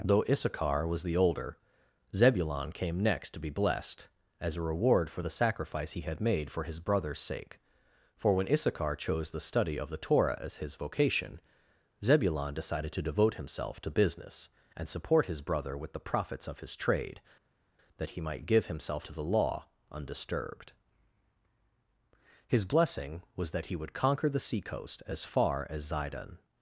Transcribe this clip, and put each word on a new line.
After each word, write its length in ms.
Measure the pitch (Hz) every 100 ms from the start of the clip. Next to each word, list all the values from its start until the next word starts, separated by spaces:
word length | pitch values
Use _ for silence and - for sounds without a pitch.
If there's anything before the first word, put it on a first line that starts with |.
Though 220 | 85 101 -
Issachar 600 | 139 - - 76 71 82
was 160 | 85
the 120 | 87
older, 440 | 85 90 80 60 - _ _ _ _ _
Zebulon 560 | 95 123 110 78 71 73
came 320 | - 87 85
next 320 | 107 80 -
to 40 | 80
be 120 | 76
blessed, 560 | 76 101 58 - - - _ _ _
as 180 | 85 82
a 40 |
reward 500 | 80 80 123 107 80
for 100 | -
the 100 | 82
sacrifice 640 | - 113 - 78 78 76
he 100 | 90
had 200 | 76 80
made 280 | 110 90 76
for 140 | -
his 160 | 80 80
brother's 400 | 85 101 78 73
sake, 400 | - 71 - - _ _ _ _ _ _
for 180 | 110
when 140 | 95 95
Issachar 480 | 151 - - 76 73
chose 360 | - 80 80
the 100 | 78
study 360 | - 123 87 71
of 120 | 73
the 80 | 78
Torah 400 | - 143 78 57
as 180 | 73 -
his 180 | 73 -
vocation, 680 | 73 - 147 - - - _ _ _ _ _ _
Zebulon 520 | 104 151 101 76 71
decided 400 | 73 - 78 76
to 80 | -
devote 320 | 78 80 107
himself 480 | - 69 - 53 -
to 80 | 78
business 580 | 76 95 - - - - _ _ -
and 100 | 82
support 380 | 85 - 160 -
his 160 | 78
brother 340 | 73 78 69 69
with 160 | 78
the 80 | -
profits 480 | - 113 92 73 -
of 120 | 78
his 180 | - -
trade, 420 | - 87 50 - _ _ _ _ _ _ _ -
that 140 | 78
he 100 | -
might 240 | 80 67 69
give 220 | 110 -
himself 380 | 80 - 76
to 80 | -
the 120 | 78
law 440 | 78 107 73 - - _ _
undisturbed. 800 | 78 76 73 - 78 - - - _ _ _ _ _ _ _ _ _ _ _ _ _ _ _ _ - _
His 160 | 120
blessing 580 | 95 151 165 - 69 85 - -
was 160 | 85
that 140 | 85 -
he 100 | 87
would 160 | 78
conquer 360 | - 131 139 151
the 120 | 135
seacoast 640 | - 110 - 55 - - -
as 180 | 80
far 440 | - 131 98 69 69
as 140 | 76
Zidon. 540 | 73 78 73 67 69 87 _ _